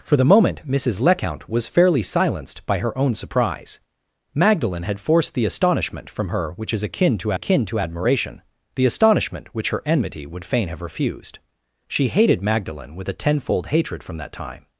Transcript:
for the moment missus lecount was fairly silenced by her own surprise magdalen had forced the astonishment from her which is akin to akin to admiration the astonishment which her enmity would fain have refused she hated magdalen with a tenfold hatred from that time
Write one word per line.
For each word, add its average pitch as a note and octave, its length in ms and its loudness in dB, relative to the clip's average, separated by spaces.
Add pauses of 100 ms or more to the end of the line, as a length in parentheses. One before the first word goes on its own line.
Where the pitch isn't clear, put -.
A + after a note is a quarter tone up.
for - 140 2
the B2+ 80 4
moment D3+ 400 6
missus C3 340 0
lecount A2 480 0
was A#2 200 -2
fairly F3 340 4
silenced G2+ 640 -2
by G2 140 0
her A#2 180 -4
own C3 160 0
surprise - 680 -4 (540)
magdalen C#3 500 2
had G2+ 180 -4
forced D#3+ 340 2
the A#2 120 0
astonishment A2+ 640 0
from F#2+ 200 -4
her F2 220 -2
which G2+ 200 -8
is G#2 120 -2
akin B2+ 340 0
to G2+ 160 -2
akin A#2+ 320 0
to G#2+ 160 -2
admiration E2+ 600 -2 (340)
the C3 100 2
astonishment B2+ 680 2
which G#2+ 160 -4
her - 160 -2
enmity A#2 400 0
would F2 180 -10
fain A2+ 240 -2
have E2 140 -6
refused F2 580 -6 (480)
she C3+ 200 0
hated C3+ 340 4
magdalen E2+ 520 -2
with F#2 140 -6
a F#2+ 60 -4
tenfold C3 540 -2
hatred C#3 360 -2
from E2+ 140 -8
that D2 160 -10
time C2 320 -12 (140)